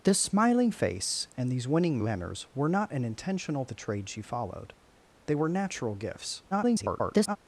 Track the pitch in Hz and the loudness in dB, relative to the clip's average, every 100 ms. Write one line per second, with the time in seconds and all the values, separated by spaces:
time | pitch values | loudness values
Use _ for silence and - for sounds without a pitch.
0 | - 202 - 196 233 240 247 - 92 92 | 6 4 4 4 6 6 4 2 0 0
1 | - - - - 123 127 123 160 175 131 | -4 -4 -6 -4 -2 -2 2 2 4 2
2 | 110 101 87 92 - 131 151 190 208 143 | 0 -2 -4 -8 -8 -2 0 2 0 -2
3 | 120 107 - 190 - 143 127 110 - 104 | -4 -4 -4 -4 -4 -4 -4 -6 -4 -4
4 | 101 - 104 120 101 - - - _ _ | -4 -10 -6 -6 -6 -8 -14 -20 _ _
5 | _ _ - 147 160 185 190 - 120 101 | _ _ -2 0 2 0 -2 -4 -4 -4
6 | 101 - - - - 196 240 233 104 87 | -8 -8 -10 -12 -4 0 2 2 0 0
7 | 95 202 208 208 | 2 2 2 -2